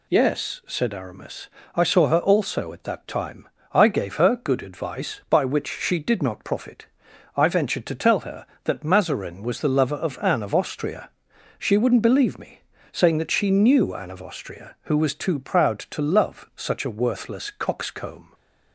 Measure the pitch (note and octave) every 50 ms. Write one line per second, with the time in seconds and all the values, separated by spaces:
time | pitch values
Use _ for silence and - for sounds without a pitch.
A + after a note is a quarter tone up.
0 | _ _ E3+ G3 C4+ G#3+ - - - - - - _ - - - C3 A2+ G2+ F#2+
1 | F#2+ F#2 F2+ G2+ - - - - - - _ - - - _ F3 F3 - - F#3
2 | D#3 B2 D3+ F3 - G3 G3 G#3+ G3+ - - - F#2 E2 E2 - _ - F#2 -
3 | _ - - A2 F2+ D2+ - - - - _ _ _ _ - C#3+ G3+ A#3 - -
4 | G2+ G2+ - - E3 G3 B3 B3 _ - C3 G#2+ - G2 F2+ - - F2+ F2 -
5 | D3+ - - - _ _ - D3+ C#3 B2+ C#3 D3 D3 - - - - - F#3 E3
6 | C#3+ - A#3 F3+ D3+ A#2+ G#2+ - _ - C3 - - - - - - _ _ _
7 | _ - - - - _ _ - D3 E3+ F3 F3 D3+ B2+ - C3 - - C#3 C3
8 | - A3+ A3 E3+ - - C#2+ - - _ _ _ _ - C#3 - - D3+ F3+ G#3
9 | F3+ E3 D3 G#2+ F#2+ F2 E2+ F#2+ G#2 A#2+ A#2+ - - C#3 C3 C#3 C3+ B2 D3 C3+
10 | - D3 B2+ - - F#3+ D#3 A#2 G#2+ G2 C#3+ F3 F#3+ - - - - F#2+ D#2 D2
11 | - - _ _ _ _ _ _ _ - _ _ - - G3 G#3 A3 B3+ A#3+ A#3
12 | F#3+ A#3 B3+ C#4+ C4 F3+ - - - - - _ _ _ _ _ _ _ - -
13 | - E3+ D#3+ D#3 E3 - - - G3+ G3 F#3+ G3 G#3 A#3+ C#4+ C4+ D#3+ F#2 F#2+ G2+
14 | F#2+ F2 F#2 F2+ F2+ - - - - - - - - - - _ _ - D#3 D3+
15 | D#3 C#3+ - _ - - E3 C3+ B2+ - - F3+ D#3 B2 G#2+ - - _ - -
16 | D3 D3 F3 G#3 F3+ D2+ - - - _ _ - - - - - - B2+ G#2+ G#2+
17 | A#2+ A#2+ G2+ - - - G#2 F#2+ - - _ _ - - - - - - - -
18 | - E2 D#2+ E2 - _ _ _ _ _ _ _ _ _